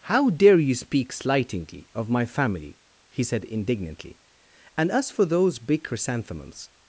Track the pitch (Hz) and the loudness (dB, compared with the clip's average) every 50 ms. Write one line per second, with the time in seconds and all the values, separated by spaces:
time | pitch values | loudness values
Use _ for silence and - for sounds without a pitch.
0 | - - 190 262 285 254 170 139 196 202 196 170 151 135 127 - - - - 139 | -2 2 2 4 4 2 4 6 8 8 8 8 6 2 0 -2 -4 -2 0 0
1 | 123 - - - - 127 135 139 123 - - 90 80 - - 78 76 _ _ 117 | 0 -2 -8 -6 -2 0 0 0 0 -2 -6 -8 -8 -10 -16 -20 -20 _ _ -8
2 | 113 107 120 123 120 110 - 147 139 117 98 82 76 73 - _ _ _ _ _ | -2 0 0 0 0 -2 -2 -2 -2 0 -2 -4 -8 -12 -18 _ _ _ _ _
3 | _ _ _ - 123 - 123 110 - - 110 110 104 110 123 104 92 80 - - | _ _ _ -4 -4 -2 -2 -6 -6 -6 -6 -4 -2 -2 -2 -2 -4 -10 -10 -14
4 | - - - _ _ _ _ _ _ _ _ _ - - _ - 160 180 - 262 | -16 -18 -18 _ _ _ _ _ _ _ _ _ -20 -10 _ -2 -2 0 0 -2
5 | 269 - - - 202 160 165 175 190 185 139 117 113 131 151 156 - - 120 110 | -2 -2 0 0 0 2 2 2 2 0 0 -4 -2 -2 -2 -2 -2 -8 -8 -6
6 | - - 123 117 107 - 87 78 69 - - - - _ _ _ _ | -4 -4 -4 -6 -6 -8 -12 -12 -12 -14 -18 -20 -20 _ _ _ _